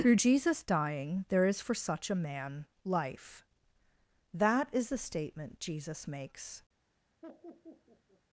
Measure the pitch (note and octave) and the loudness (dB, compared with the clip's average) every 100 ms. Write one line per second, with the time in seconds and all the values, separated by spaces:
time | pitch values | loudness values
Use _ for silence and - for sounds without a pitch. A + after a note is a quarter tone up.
0 | B3 A3+ B3 C#4 E4+ D#4 - E3+ D3 D3 | 8 8 6 4 2 -2 0 0 0 -2
1 | C#3+ F#3 F#3+ F#3 F#3 G3+ - A3+ - D3+ | -4 -4 2 4 4 2 -2 -4 -2 -4
2 | - F#3+ D#3 C#3+ C#3 C#3+ D3 _ F#3+ F3+ | -2 -2 -2 -6 -8 -10 -12 _ -2 0
3 | C3+ - - - _ _ _ _ _ _ | 0 -8 -18 -20 _ _ _ _ _ _
4 | _ _ _ E3 G#3+ B3+ D4+ B3+ A#3 B3 | _ _ _ 2 2 4 0 -2 -2 -6
5 | - - D3+ - D3+ - - D#3 D3 D#3 | -4 -6 -6 -8 -14 -10 -8 -6 -8 -10
6 | - C#3 C3+ - - - _ _ _ _ | -10 -10 -12 -14 -16 -16 _ _ _ _
7 | _ _ D#4+ - E4+ - E4 - _ A3+ | _ _ -18 -18 -20 -20 -20 -20 _ _
8 | _ F#3+ _ | _ _ _